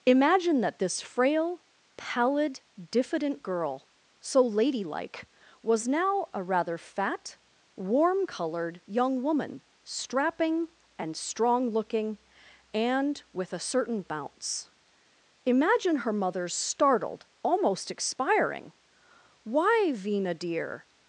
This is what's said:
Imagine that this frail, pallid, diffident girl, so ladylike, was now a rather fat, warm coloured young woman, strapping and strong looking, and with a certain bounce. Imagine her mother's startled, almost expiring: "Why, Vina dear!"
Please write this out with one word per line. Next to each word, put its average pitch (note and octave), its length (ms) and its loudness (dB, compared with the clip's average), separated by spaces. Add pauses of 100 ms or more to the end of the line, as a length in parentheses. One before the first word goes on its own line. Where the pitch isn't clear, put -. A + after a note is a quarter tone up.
Imagine D4 560 4
that F3+ 180 -2
this F#3 200 -2
frail, D#4 640 0 (340)
pallid, C#4 640 -2 (280)
diffident C#4+ 540 0
girl, E3 440 -4 (340)
so - 200 4
ladylike, G#3 840 0 (360)
was A3+ 280 0
now F#4 440 0
a G#3 80 -4
rather F3 360 0
fat, - 580 -6 (400)
warm D#4+ 500 2
coloured E3+ 600 -6
young B3 360 0
woman, C4 380 -2 (240)
strapping D#4+ 840 -2 (300)
and D#3+ 200 -8
strong A#3+ 520 0
looking, G#3+ 480 -2 (560)
and C4 500 0 (100)
with F3+ 180 -4
a F3 80 -6
certain A#3 420 -2
bounce. - 680 -8 (760)
Imagine D#4+ 520 4
her A3 160 -2
mother's F#3 400 -2
startled, - 720 0 (180)
almost C4+ 480 0
expiring: F#3 800 -2 (720)
"Why, F4 500 2
Vina G3 400 0
dear!" D#3+ 520 -4 (240)